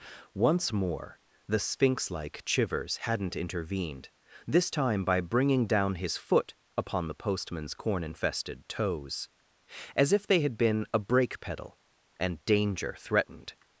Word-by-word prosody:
Once 155 Hz, -, +3 dB
more 95 Hz, -4 st, -3 dB, 0.3 s
the 110 Hz, +1 st, +1 dB
sphinx 130 Hz, +4 st, +4 dB
like 75 Hz, -5 st, -8 dB
Chivers -, -, 0 dB
hadn't 100 Hz, -6 st, -3 dB
intervened, 85 Hz, -4 st, -5 dB, 0.4 s
this 175 Hz, +2 st, +6 dB
time 125 Hz, -10 st, 0 dB
by 90 Hz, 0 st, +2 dB
bringing 125 Hz, +6 st, +2 dB
down 100 Hz, -3 st, +2 dB
his 90 Hz, -1 st, -1 dB
foot -, -, +1 dB, 0.2 s
upon 85 Hz, -, -2 dB
the 75 Hz, -, -7 dB
postman's 85 Hz, -7 st, -3 dB
corn 100 Hz, -6 st, -2 dB
infested 80 Hz, 0 st, -3 dB
toes, 70 Hz, -2 st, -3 dB, 0.7 s
as 140 Hz, +6 st, +5 dB
if 205 Hz, 0 st, +3 dB
they 195 Hz, -4 st, +5 dB
had 145 Hz, -6 st, -1 dB
been 110 Hz, -2 st, +2 dB
a 110 Hz, -, +4 dB
brake 125 Hz, +4 st, +1 dB
pedal -, -, -9 dB, 0.4 s
and 90 Hz, -4 st, -3 dB
danger 105 Hz, -3 st, +1 dB
threatened. -, -, -1 dB
100 Hz, 140 wpm, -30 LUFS, 90-125 Hz, 0.7 s, this